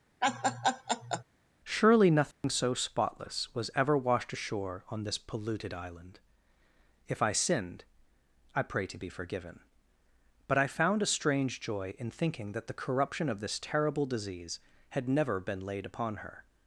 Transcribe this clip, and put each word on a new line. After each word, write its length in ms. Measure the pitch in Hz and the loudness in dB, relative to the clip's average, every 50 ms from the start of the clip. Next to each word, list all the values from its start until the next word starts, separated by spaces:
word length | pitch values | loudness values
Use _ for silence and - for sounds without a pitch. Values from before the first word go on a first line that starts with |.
| _ _ _ _ 247 269 247 - - 269 - - - - 247 - - - 240 240 - - - - - _ _ _ _ _ _ _ _ | _ _ _ _ 0 0 0 2 0 -2 -2 2 0 0 0 0 -4 -4 -4 -4 -2 -4 -6 -6 -6 _ _ _ _ _ _ _ _
Surely 480 | - - - 214 214 233 226 202 180 | -6 0 6 8 8 10 10 10 8
nothing 380 | 156 151 143 - - _ - 135 | 8 6 4 2 -4 _ -2 -2
so 240 | - - - 123 127 | 0 2 0 0 0
spotless 800 | - - - - 123 107 - - - - - - - - - - | 0 -4 -2 0 0 0 0 -2 -8 -12 -8 -6 -8 -8 -6 -4
was 160 | 120 110 - - | -6 -6 -2 0
ever 220 | 139 135 143 151 | 0 4 4 4
washed 360 | 143 123 123 123 117 - - - | 4 4 4 2 2 2 -4 -8
ashore 500 | - - - 117 101 98 92 90 95 - - | -8 -6 -4 -4 -4 -4 -4 -8 -10 -10 -8
on 160 | 117 107 104 | -6 -4 -4
this 120 | 104 - | -4 -6
polluted 560 | - - - - 110 107 113 110 104 - 95 90 | -6 -6 -8 -8 -6 -4 -4 -4 -4 -4 -8 -8
island! 460 | 87 90 90 87 85 87 90 101 - _ _ _ _ _ _ _ _ _ _ _ _ _ _ _ _ _ | -8 -8 -10 -12 -14 -16 -18 -20 -20 _ _ _ _ _ _ _ _ _ _ _ _ _ _ _ _ _
If 160 | - - - 120 | -8 -2 0 0
I 80 | 107 | 2
sinned, 540 | 101 - - - 175 123 92 87 98 95 - _ _ - - _ _ _ _ _ _ _ _ _ - | 2 0 2 2 0 0 0 -4 -10 -14 -18 _ _ -20 -20 _ _ _ _ _ _ _ _ _ -4
I 100 | 143 127 | -4 -4
pray 220 | - - 113 95 | 0 -2 -2 -2
to 100 | - - | -2 -6
be 120 | 95 92 87 | -10 -10 -10
forgiven; 520 | - - 90 90 107 92 87 85 - - - _ _ _ _ _ _ _ _ _ _ _ _ _ _ _ _ - | -8 -10 -8 -6 -6 -8 -8 -10 -16 -18 -20 _ _ _ _ _ _ _ _ _ _ _ _ _ _ _ _ 0
but 80 | 139 | 2
I 100 | 139 139 | 2 2
found 340 | 135 - - 165 180 208 214 | 0 2 2 2 4 4 2
a 120 | 202 - - | 2 0 0
strange 480 | - - 156 139 139 135 127 - - | 2 2 2 4 4 2 0 -2 -4
joy 340 | - - 107 98 95 95 101 | -6 -4 -4 -4 -4 -6 -6
in 140 | - 123 113 | -6 -8 -8
thinking 400 | - - 170 160 156 - 107 101 | -2 0 -2 0 0 -2 -8 -6
that 160 | 101 113 - | -6 -6 -6
the 60 | - 117 | -6 -10
corruption 560 | - - - 127 131 139 - - - 170 143 | -6 -4 0 2 2 2 0 0 -2 0 0
of 100 | 110 101 | 0 -2
this 220 | 107 98 - - | -4 -4 -6 -6
terrible 440 | - - - 151 151 151 143 151 143 | -6 0 0 2 2 2 2 0 0
disease 540 | 127 127 110 101 101 90 87 87 85 - - _ _ _ _ - _ | 0 0 -2 -2 -4 -8 -8 -8 -10 -12 -12 _ _ _ _ -20 _
had 180 | - 143 123 | -6 -4 0
never 320 | 123 135 147 151 131 101 95 | 2 2 2 2 2 0 -2
been 220 | 92 - 101 95 | -2 -4 -6 -4
laid 240 | 95 98 101 101 95 | -4 -4 -4 -4 -6
upon 320 | 95 - - 117 110 104 | -8 -6 -4 -4 -4 -4
her. 260 | - - 85 - - - _ _ _ _ | -6 -10 -12 -14 -16 -20 _ _ _ _